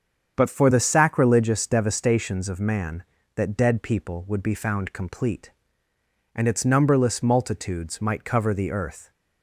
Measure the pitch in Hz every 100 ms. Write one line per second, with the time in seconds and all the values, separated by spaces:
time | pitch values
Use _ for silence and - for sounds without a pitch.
0 | _ _ _ - 127 - 139 123 - 160
1 | 156 - 123 120 113 107 - 117 107 -
2 | 123 117 - 95 95 92 104 107 82 85
3 | - _ _ - 101 104 120 120 - 107
4 | - 87 95 104 104 104 110 101 95 -
5 | 92 - 123 82 - _ _ _ _ _
6 | _ _ _ - 117 110 127 135 147 135
7 | 123 - 120 123 - 104 - 87 82 -
8 | 107 107 - 120 107 98 92 98 78 -
9 | - _ _ _